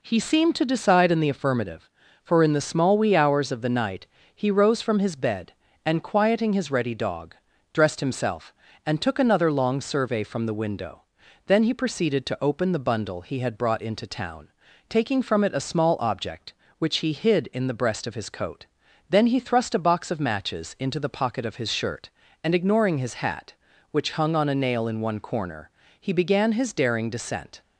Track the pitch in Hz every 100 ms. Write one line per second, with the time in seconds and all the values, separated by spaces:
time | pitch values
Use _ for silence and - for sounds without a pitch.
0 | - 226 - 311 330 - 269 254 - 180
1 | 180 165 151 127 139 123 95 82 _ _
2 | _ _ - 170 156 147 - 165 175 208
3 | 220 175 147 143 135 123 120 123 107 95
4 | - _ _ _ 208 196 208 233 - 208
5 | 196 147 123 98 85 _ _ _ 156 165
6 | - 214 214 226 220 196 143 131 117 110
7 | 110 82 82 - _ _ _ - 156 -
8 | 139 117 113 85 - _ - - - 156
9 | 254 262 247 190 165 143 127 135 - 147
10 | 127 113 104 117 113 107 107 98 87 -
11 | _ _ - _ - 202 226 254 247 -
12 | 165 135 - 113 143 147 185 165 123 113
13 | 104 90 - 131 123 107 120 113 110 107
14 | 113 - 90 80 76 _ _ - _ 226
15 | 233 269 - 208 202 139 - 170 165 -
16 | 113 98 - 80 - _ _ _ 160 -
17 | 160 143 220 196 123 131 127 117 120 107
18 | - 113 98 - 90 82 - _ _ _
19 | _ 190 233 247 - 247 240 202 165 170
20 | - 160 135 101 - 87 82 - 135 151
21 | - - 127 - 113 - 110 - 107 76
22 | - _ _ _ 160 175 190 214 208 151
23 | 123 - 123 78 - _ _ _ _ 151
24 | - - 156 160 147 139 131 120 113 110
25 | 110 107 - 120 90 78 76 _ _ _
26 | - 175 170 196 220 220 254 - 127 113
27 | 113 117 - 98 - - _